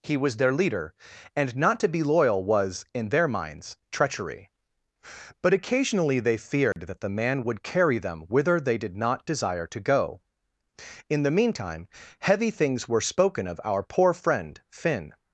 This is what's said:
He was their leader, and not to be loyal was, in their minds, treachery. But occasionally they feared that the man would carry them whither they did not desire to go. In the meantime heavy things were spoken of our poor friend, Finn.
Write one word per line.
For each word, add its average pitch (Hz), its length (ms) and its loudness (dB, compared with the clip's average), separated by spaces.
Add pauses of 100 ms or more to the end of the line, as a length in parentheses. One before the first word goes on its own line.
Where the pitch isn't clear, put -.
He 147 140 -2
was 131 200 0
their 131 140 4
leader, 131 440 -2 (400)
and 131 200 -2
not 185 240 2
to 208 80 2
be 160 160 -2
loyal 143 380 4
was, 98 520 0
in 110 160 -4
their 156 180 2
minds, 80 480 -8 (160)
treachery. 98 580 -4 (920)
But 180 100 4
occasionally 190 680 2
they 117 180 2
feared 107 500 0
that 92 140 -10
the 98 100 -4
man 120 320 -2
would 110 200 -4
carry 165 340 2
them 85 320 -6
whither 151 320 2
they 123 160 0
did 98 180 -6
not 117 300 -2
desire 92 420 -4
to - 120 -10
go. 107 420 0 (880)
In 147 140 2
the 143 80 2
meantime 104 540 0 (340)
heavy 208 300 2
things 135 380 0
were 113 140 2
spoken 185 440 0
of 87 160 -6
our 101 220 -2
poor 180 300 2
friend, 107 560 -2
Finn. 104 420 -4 (220)